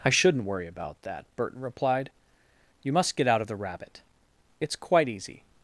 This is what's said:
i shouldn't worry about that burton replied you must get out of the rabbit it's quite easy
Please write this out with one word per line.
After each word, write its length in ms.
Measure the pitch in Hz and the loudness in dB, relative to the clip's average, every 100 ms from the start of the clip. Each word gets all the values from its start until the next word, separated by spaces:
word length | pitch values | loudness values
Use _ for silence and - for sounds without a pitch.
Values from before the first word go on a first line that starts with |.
i 60 | 135 | 4
shouldn't 360 | 127 185 139 | 4 4 2
worry 220 | 98 95 85 | -4 -6 -8
about 300 | 85 78 - | -10 -10 -10
that 220 | - 85 - | -12 -12 -12
burton 260 | - 117 127 | -6 -6 -6
replied 480 | 131 - 135 127 135 _ _ _ _ _ _ _ | -12 -2 0 0 -4 _ _ _ _ _ _ _
you 80 | 135 | 0
must 240 | 156 175 | 2 0
get 120 | - 123 | 2 4
out 140 | 113 | 4
of 80 | 110 | 2
the 80 | 104 | -6
rabbit 460 | 98 87 - - _ _ _ _ _ _ | -8 -10 -14 -20 _ _ _ _ _ _
it's 160 | 151 - | -6 -6
quite 340 | - 175 139 | 4 4 4
easy 340 | 101 - - _ _ | -4 -12 -16 _ _